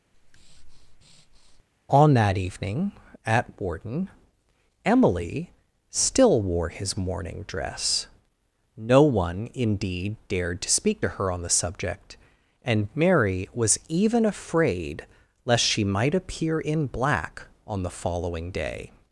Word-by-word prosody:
On 145 +1 +8
that 105 -4 +3
evening, 100 - -5 0.3
at - - +2
Wharton, 175 - -6 0.7
Emily 225 - +2 0.4
still 255 - +5
wore 85 -4 -2
his 95 +2 -5
mourning 95 -3 -7
dress. - - -1 0.7
No 125 +5 +6
one, 105 - +1
indeed, 105 -4 -3
dared 90 -3 -4
to - - -3
speak 215 0 +3
to - - 0
her 95 -2 -3
on 90 -1 -7
the 85 - -8
subject, - - -1 0.4
and 105 -3 0
Mary 145 - +2
was 115 -4 +4
even 220 +7 +2
afraid 160 - -2 0.4
lest 120 -2 +4
she 110 - +3
might 105 - 0
appear 160 -4 -2
in 150 -1 -2
black - - -2 0.2
on 100 -3 -6
the 90 - -5
following 85 -1 -6
day. 95 - -7
110 Hz, 115 wpm, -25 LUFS, 95-155 Hz, 0.7 s, On